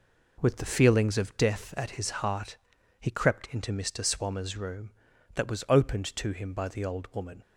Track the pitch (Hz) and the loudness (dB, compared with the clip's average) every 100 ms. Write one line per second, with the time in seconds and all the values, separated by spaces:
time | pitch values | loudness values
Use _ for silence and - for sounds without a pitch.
0 | _ _ _ - 123 - - - 127 110 | _ _ _ 0 0 2 -4 6 8 8
1 | 107 107 98 - 113 104 - - 120 - | 4 0 -4 0 0 0 -8 -8 -8 -6
2 | 101 - 104 98 101 - _ _ _ _ | -6 -2 -2 -2 -6 -14 _ _ _ _
3 | 123 - 131 - - 117 - 98 92 - | -4 2 2 2 -6 -6 -4 -4 -4 -4
4 | 98 - 101 98 95 101 95 95 107 _ | -4 -2 -4 -4 -6 -6 -6 -8 -12 _
5 | _ _ _ - 117 107 - 135 127 104 | _ _ _ -4 -2 -4 6 6 6 -2
6 | 92 - 110 92 98 95 95 - 95 92 | -4 -4 -6 -4 -6 -4 -6 -4 -4 -4
7 | 92 107 90 98 _ | -6 -8 -8 -14 _